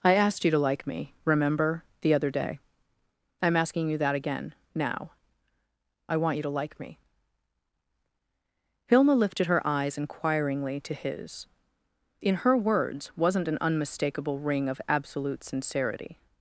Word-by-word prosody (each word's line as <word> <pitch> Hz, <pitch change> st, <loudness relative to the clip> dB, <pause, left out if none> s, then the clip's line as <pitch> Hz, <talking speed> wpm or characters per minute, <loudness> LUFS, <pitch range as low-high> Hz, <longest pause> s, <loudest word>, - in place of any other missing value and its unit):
"I 185 Hz, 0 st, +8 dB
asked 205 Hz, 0 st, +3 dB
you 170 Hz, -, +5 dB
to 155 Hz, -, +4 dB
like 140 Hz, 0 st, 0 dB
me, 140 Hz, 0 st, -6 dB
remember, 155 Hz, +1 st, +2 dB, 0.2 s
the 155 Hz, -, +5 dB
other 145 Hz, -1 st, +2 dB
day. -, -, -3 dB, 0.8 s
I'm 170 Hz, -2 st, +4 dB
asking 165 Hz, 0 st, +1 dB
you 155 Hz, -, 0 dB
that 140 Hz, -1 st, +2 dB
again, 140 Hz, 0 st, -5 dB, 0.2 s
now. -, -, -3 dB, 1.0 s
I 160 Hz, -, +1 dB
want 160 Hz, -2 st, +1 dB
you 150 Hz, -, -3 dB
to 145 Hz, -, -3 dB
like 145 Hz, +1 st, -5 dB
me." -, -, -13 dB, 1.9 s
Hilma 270 Hz, +4 st, +8 dB
lifted 200 Hz, -7 st, +2 dB
her 175 Hz, -, +3 dB
eyes 140 Hz, -1 st, 0 dB
inquiringly 145 Hz, -2 st, -2 dB
to -, -, -7 dB
his. -, -, -8 dB, 0.7 s
In 195 Hz, -3 st, +2 dB
her 255 Hz, +8 st, +5 dB
words 210 Hz, -, 0 dB
wasn't 175 Hz, +1 st, +2 dB
an 155 Hz, -, -1 dB
unmistakable 145 Hz, -2 st, -1 dB
ring 140 Hz, -2 st, -1 dB
of 130 Hz, -, -5 dB
absolute 140 Hz, -1 st, -2 dB
sincerity. 135 Hz, 0 st, -4 dB
150 Hz, 145 wpm, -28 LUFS, 140-170 Hz, 1.9 s, I